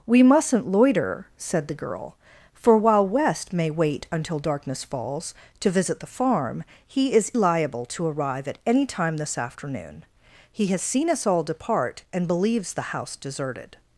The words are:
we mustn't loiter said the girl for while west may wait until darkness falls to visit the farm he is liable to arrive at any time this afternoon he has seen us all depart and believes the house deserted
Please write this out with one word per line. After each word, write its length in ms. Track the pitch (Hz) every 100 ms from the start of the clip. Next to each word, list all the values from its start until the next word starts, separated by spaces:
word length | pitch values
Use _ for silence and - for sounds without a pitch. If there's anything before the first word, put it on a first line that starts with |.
| -
we 160 | 247
mustn't 440 | 254 294 - 226 -
loiter 600 | 196 269 190 98 - - _
said 300 | - 170 147
the 60 |
girl 420 | 147 135 87 - _ _ - _
for 240 | _ 240 220
while 300 | 220 208 196
west 460 | 247 311 160 -
may 160 | 175 165
wait 380 | 156 156 143 -
until 280 | 165 156 156
darkness 440 | 156 143 - 131
falls 500 | - 135 113 143 - - - _
to 100 | 202
visit 300 | 180 175 -
the 80 | -
farm 560 | - 254 202 120 143 - - _
he 260 | 269 269
is 180 | 220 190
liable 520 | 240 185 170 147 123 120
to 200 | - 165
arrive 420 | 151 139 131 143
at 100 | - -
any 200 | 254 269
time 300 | - 165 156
this 180 | 151 -
afternoon 680 | 120 - 143 127 80 78 - _ _ - _
he 180 | - 196
has 140 | 185
seen 280 | - 254 330
us 180 | 302 214
all 160 | 175
depart 600 | 156 160 - 208 123 - _
and 140 | 185 175
believes 460 | 175 208 233 180
the 200 | - -
house 240 | 110 123 -
deserted 600 | 139 135 135 117 113 - _